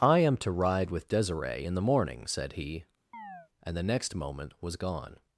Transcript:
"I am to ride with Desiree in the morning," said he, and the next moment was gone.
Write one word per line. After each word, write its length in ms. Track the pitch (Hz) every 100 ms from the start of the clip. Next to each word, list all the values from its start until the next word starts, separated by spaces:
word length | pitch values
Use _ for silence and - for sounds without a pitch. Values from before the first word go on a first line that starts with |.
"I 160 | 123 170
am 160 | 160 127
to 120 | 104
ride 400 | 90 90 95 92
with 180 | 85 -
Desiree 560 | 107 95 80 65 60
in 120 | 78
the 60 | 92
morning," 440 | 107 139 80 60
said 280 | - - 69
he, 320 | - 73 82 - _ _ - - - - _
and 120 | - 85
the 60 |
next 320 | 92 123 -
moment 400 | 95 71 69 73 _
was 140 | 87 82
gone. 420 | 92 82 - - _